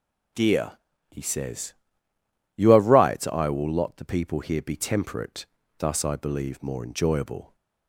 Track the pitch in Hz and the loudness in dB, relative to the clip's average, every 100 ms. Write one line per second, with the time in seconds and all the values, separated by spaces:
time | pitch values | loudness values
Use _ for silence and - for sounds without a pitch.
0 | _ _ _ - 110 85 55 - _ _ | _ _ _ 0 2 2 -2 -12 _ _
1 | _ - - - 65 58 - _ _ _ | _ -12 -8 -6 -6 -10 -14 _ _ _
2 | _ _ _ _ _ - 107 110 104 135 | _ _ _ _ _ 2 8 8 8 6
3 | 78 - - 82 76 71 76 82 - - | 6 0 -6 -2 -2 -2 -2 -2 -4 -8
4 | - 90 85 78 - 80 73 76 - 104 | -8 -6 -4 -6 -4 -4 -4 -8 -4 -4
5 | 95 - 50 - - _ _ _ 78 76 | -4 -8 -10 -14 -18 _ _ _ -4 -2
6 | 76 71 73 71 69 64 69 65 60 - | -4 -4 -4 -4 -6 -8 -8 -8 -8 -2
7 | 82 76 65 - - _ _ _ | 0 0 -2 -10 -14 _ _ _